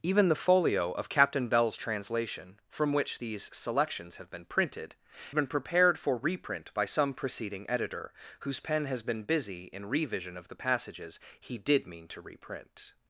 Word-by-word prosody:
Even 190 +2 +5
the 160 - +5
folio 175 - +4
of - - -5
Captain 140 -3 +5
Bell's 115 -1 +4
translation, 105 -2 -4
from 150 +3 0
which 145 0 0
these 110 -4 -7
Selections 85 0 -1
have - - -15
been - - -11
printed, - - -1 0.4
been 150 -2 +2
prepared 175 +6 +4
for 125 - 0
reprint 120 - -4
by - - +2
some 140 -3 +1
preceding 105 -7 -5
editor, 125 -1 -3 0.3
whose 135 -2 -4
pen 155 -1 0
has 130 -3 -3
been 110 -1 -3
busy 100 - -2
in 100 +2 -11
revision 105 - -2
of 90 - -12
the - - -15
passages - - -2 0.2
he 120 - -8
did 140 +4 +3
mean 85 -2 -14
to - - -10
reprint. - - -13
125 Hz, 170 wpm, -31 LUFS, 100-150 Hz, 0.4 s, Even